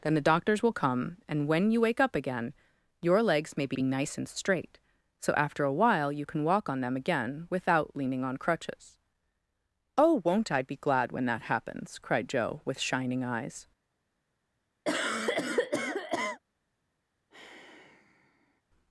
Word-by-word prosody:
Then 155 - +1
the 155 +1 +4
doctors 200 +6 +4
will 235 -1 +4
come 140 - -1
and, 150 -1 -1
when 165 +7 +4
you 230 +1 +3
wake 230 +3 +2
up 265 -10 +4
again, 130 -3 -4 0.5
your 180 +5 +5
legs 155 -8 +1
may 145 -3 -1
be 135 0 -5
be 130 0 -1
nice 135 +2 -1
and 65 +1 -6
straight - - -2 0.4
so, - - 0
after 145 +1 +1
a 135 - +1
while, 195 -8 +4
you 145 0 -6
can 155 -2 -3
walk 195 +3 +2
on 135 -1 -2
them 125 +2 -2
again 140 +4 -2
without 175 -5 +1
leaning 130 -1 -2
on 130 0 -3
crutches." 170 - -4 1.0
"Oh, 305 0 +6
won't 180 +3 +1
I 135 -2 +2
be 135 +2 -7
glad 130 -4 +1
when 130 - -3
that 115 -2 -2
happens!" - - -4
cried - - -1
Joe, - - -2
with - - -4
shining 130 -1 -1
eyes. 120 -2 -6
145 Hz, 145 wpm, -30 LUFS, 130-180 Hz, 1.0 s, Oh